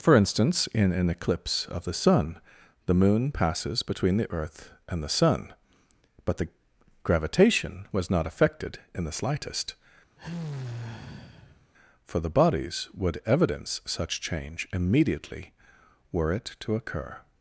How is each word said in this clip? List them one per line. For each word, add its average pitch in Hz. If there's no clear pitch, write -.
For 160
instance, 110
in 101
an 87
eclipse -
of 87
the 90
Sun, 92
the 90
Moon 104
passes -
between 95
the 110
Earth -
and 85
the 73
Sun, 143
but 87
the 85
Gravitation 90
was 92
not 82
affected -
in 87
the 78
slightest, -
for -
the 82
bodies 101
would 90
evidence 113
such -
change 76
immediately 92
were 82
it -
to 107
occur. 67